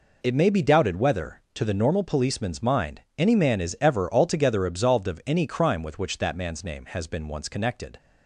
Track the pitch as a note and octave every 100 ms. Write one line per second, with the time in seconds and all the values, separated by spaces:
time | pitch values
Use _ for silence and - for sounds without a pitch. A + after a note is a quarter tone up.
0 | _ _ B2+ B2+ F#3+ G3+ C#3+ D3+ A#2 F2
1 | C3+ G#2 C2 - _ - G#2+ G2+ A#2+ F#3+
2 | F#2+ C#3+ B2+ - G2 D#2 A#2 C3+ D#2 -
3 | _ - F#3 A#3 C#3+ G#2 E2+ - D3+ A#2
4 | F2+ A#2+ E3 E3 C#3 G#2+ F2+ F2 B2 B2
5 | F#2+ E2+ - E3+ C#3+ - E3 F2+ D#2 -
6 | F#2 - F2+ E2 F2 D#2+ F2+ C#2+ C#2 F#2+
7 | E2 E2+ D2+ D2+ - G2+ A2+ - C#2+ -
8 | _ _